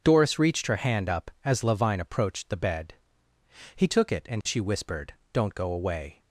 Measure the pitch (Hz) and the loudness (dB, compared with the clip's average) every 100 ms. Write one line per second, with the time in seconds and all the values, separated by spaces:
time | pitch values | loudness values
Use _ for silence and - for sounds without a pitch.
0 | - 160 151 - 160 - - 110 127 110 | 6 6 4 2 2 2 -2 -2 0 0
1 | 92 85 - _ 139 131 113 104 113 98 | 0 -4 -6 _ 0 2 2 2 2 0
2 | 82 - 101 - - 92 95 80 82 - | -4 -2 -2 -4 -8 -4 -2 -4 -8 -20
3 | _ _ _ _ _ - - - 190 226 | _ _ _ _ _ -20 -20 0 2 2
4 | 226 85 - 110 - 120 101 104 - 82 | 0 -2 -4 -6 -4 -4 -2 -4 -4 -10
5 | - - _ 131 104 - 90 87 90 82 | -10 -18 _ -2 -2 -4 -4 -2 -4 -4
6 | 71 _ _ | -8 _ _